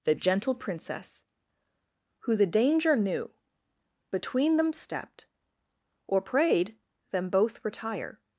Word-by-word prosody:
The 155 - +3
gentle 200 +10 +1
princess, 190 -9 -8 0.9
who 230 -3 0
the 205 -1 +5
danger 295 - +4
knew, 200 -5 -1 0.8
Between 295 +5 +1
them 320 0 +3
stepped, - - -5 0.8
or 195 -1 +2
prayed 220 - +2 0.4
them 185 -1 -2
both 215 +5 +2
retire. 220 -1 -5
220 Hz, 105 wpm, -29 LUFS, 190-270 Hz, 0.9 s, the